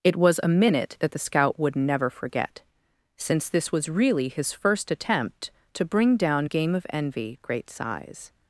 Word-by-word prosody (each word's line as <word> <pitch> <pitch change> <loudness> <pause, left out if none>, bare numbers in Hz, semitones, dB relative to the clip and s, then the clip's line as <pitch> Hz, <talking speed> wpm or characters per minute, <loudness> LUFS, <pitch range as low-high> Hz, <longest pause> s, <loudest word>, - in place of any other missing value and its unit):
It 180 -1 +5
was 175 -1 +5
a - - -1
minute 195 +7 +3
that 155 -2 0
the 150 - -7
scout 145 0 +2
would 145 -2 0
never 135 -2 +1
forget, - - -6 0.5
since 160 -3 -1
this 170 -3 -1
was 160 -2 0
really 195 - +2
his 140 +2 -2
first 205 0 0
attempt - - -2 0.2
to 185 - -2
bring 220 +8 +4
down 150 -9 +1
game 160 +3 0
of 185 -1 -3
envy 130 -6 -5
great 120 -1 -6
size. - - -9
160 Hz, 175 wpm, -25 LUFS, 140-180 Hz, 0.5 s, It